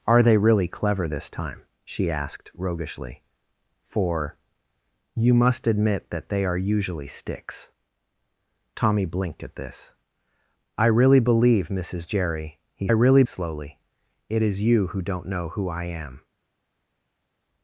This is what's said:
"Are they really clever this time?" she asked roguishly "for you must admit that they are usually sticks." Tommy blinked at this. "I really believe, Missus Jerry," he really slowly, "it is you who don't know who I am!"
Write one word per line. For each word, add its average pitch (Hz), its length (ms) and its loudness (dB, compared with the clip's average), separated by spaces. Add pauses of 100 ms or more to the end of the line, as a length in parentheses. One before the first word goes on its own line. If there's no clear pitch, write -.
"Are 117 160 6
they 113 140 6
really 101 300 4
clever 98 400 -2
this 73 220 -6
time?" 76 320 -8 (240)
she - 240 -4
asked 73 460 -8
roguishly 80 680 -8 (640)
"for 85 520 -4 (800)
you 117 220 2
must 120 320 2
admit 107 420 0
that 80 200 -8
they 101 140 -2
are 90 140 -2
usually 95 480 -4
sticks." - 640 -10 (1040)
Tommy 104 320 0
blinked 87 380 -6
at 73 140 -12
this. - 360 -12 (840)
"I 113 120 2
really 131 320 6
believe, 117 500 4
Missus 90 380 -4
Jerry," 82 520 -4 (140)
he 98 180 -6
really 127 340 6
slowly, 78 540 -6 (480)
"it 110 140 -2
is 104 220 0
you 110 240 2
who 95 140 -6
don't 90 280 -6
know 90 180 -4
who 92 220 -4
I 85 160 -6
am!" 78 340 -10 (1400)